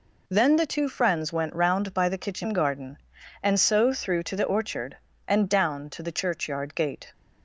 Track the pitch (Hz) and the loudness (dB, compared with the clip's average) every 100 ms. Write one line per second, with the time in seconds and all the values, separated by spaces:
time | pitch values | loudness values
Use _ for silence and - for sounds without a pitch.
0 | _ _ _ 190 262 311 320 - 285 - | _ _ _ 4 6 4 2 0 -2 2
1 | 233 165 156 165 160 165 175 190 202 185 | 2 2 -2 -2 -2 2 2 2 0 0
2 | 180 185 - 185 202 196 147 139 131 143 | 0 0 -6 -4 -4 0 0 -2 -10 -14
3 | _ - - - 202 196 - 214 247 262 | _ -20 -20 -4 0 2 2 4 2 0
4 | - 175 170 190 214 202 214 135 123 - | -2 -2 -2 -2 0 0 -2 -6 -8 -12
5 | _ _ - 208 202 196 170 143 147 - | _ _ -2 0 2 2 2 -2 -8 -8
6 | 165 - 185 165 - 143 143 - 151 123 | -6 -4 -4 -4 -4 -4 -4 -2 -2 -4
7 | - _ _ _ | -14 _ _ _